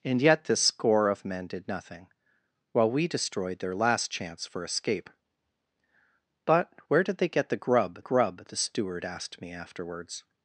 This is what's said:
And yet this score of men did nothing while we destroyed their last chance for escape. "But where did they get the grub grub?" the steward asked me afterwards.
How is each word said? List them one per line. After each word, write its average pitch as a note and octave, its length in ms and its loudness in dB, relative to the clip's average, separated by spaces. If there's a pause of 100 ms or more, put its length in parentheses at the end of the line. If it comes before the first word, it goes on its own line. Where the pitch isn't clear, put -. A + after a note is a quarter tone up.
And B2+ 180 0
yet D#3 240 6
this A2 160 2
score G#2+ 480 4
of G2+ 160 -4
men F#2 220 -6
did F2+ 200 -8
nothing F2+ 400 -10 (640)
while A2+ 180 4
we D3 180 0
destroyed F#2 520 -4
their F#2+ 160 -4
last A2+ 340 0
chance E2 360 -10
for F2+ 180 -10
escape. F2+ 460 -4 (1400)
"But E3 280 2 (140)
where E3 160 4
did F#3+ 140 -4
they F3+ 100 2
get C#3+ 220 0
the A#2 60 0
grub G#2 480 0
grub?" G#2+ 460 0
the - 100 -16
steward F#2 500 -4
asked - 360 -12
me F2 120 -12
afterwards. F2 680 -12 (220)